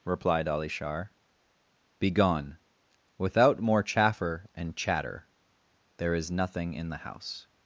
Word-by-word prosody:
Replied 80 -3 +1
Ali 75 0 -1
Shar, 75 +6 -5 0.9
"Begone, 85 -6 +2 0.6
without 100 +6 +6
more 110 -2 +3
chaffer 105 -4 +1
and 80 -1 -7
chatter; - - -2 0.7
there 85 0 0
is 85 +1 -3
nothing 90 -2 -2
in 80 +1 -7
the 80 - -9
house." - - -9
85 Hz, 120 wpm, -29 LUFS, 80-95 Hz, 0.9 s, without